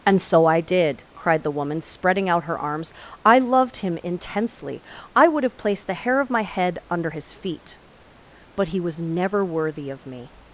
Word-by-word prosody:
"And 195 -2 +5
so 165 -3 +6
I 160 +1 +4
did," 165 -5 0
cried 160 -2 0
the 150 - -2
woman, 145 +2 -4
spreading 185 +4 +1
out 170 -1 +1
her 165 -1 -4
arms, 150 +2 -4 0.3
"I 225 +4 +9
loved 260 0 +2
him 180 -5 -4
intensely. 180 +5 -5 0.3
I 310 - +9
would 305 -4 0
have 255 - -2
placed 205 -3 -3
the 190 - -2
hair 250 +9 0
of 280 -2 -1
my 235 -3 +1
head 180 -3 -2
under 170 -2 -3
his 150 -1 -6
feet. 175 -5 -10 0.8
But 195 -2 -1
he 190 +3 -3
was 170 -2 -5
never 185 +5 -1
worthy 155 -5 -4
of 135 +1 -12
me. 125 -2 -15
175 Hz, 195 wpm, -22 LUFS, 160-200 Hz, 0.8 s, I